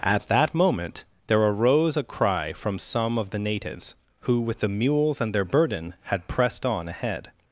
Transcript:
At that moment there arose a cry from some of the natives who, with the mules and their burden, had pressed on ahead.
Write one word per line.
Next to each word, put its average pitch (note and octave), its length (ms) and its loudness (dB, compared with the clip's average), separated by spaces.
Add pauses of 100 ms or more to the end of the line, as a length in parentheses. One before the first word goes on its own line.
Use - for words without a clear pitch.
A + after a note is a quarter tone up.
At G2+ 240 0
that C3 280 2
moment A#2+ 500 0 (200)
there G#2+ 140 4
arose B2 560 2
a C#3+ 80 -2
cry F2+ 480 0
from G2 260 -4
some A#2 400 -2
of G2+ 120 -4
the G#2+ 80 -4
natives - 560 -6 (280)
who, A#2+ 180 2
with A2+ 200 -2
the G#2+ 80 0
mules C#3+ 520 0
and A2 140 -2
their G2+ 100 2
burden, F#2+ 520 0 (100)
had - 240 -4
pressed - 360 0
on F#2+ 240 -2
ahead. G2 420 -6 (220)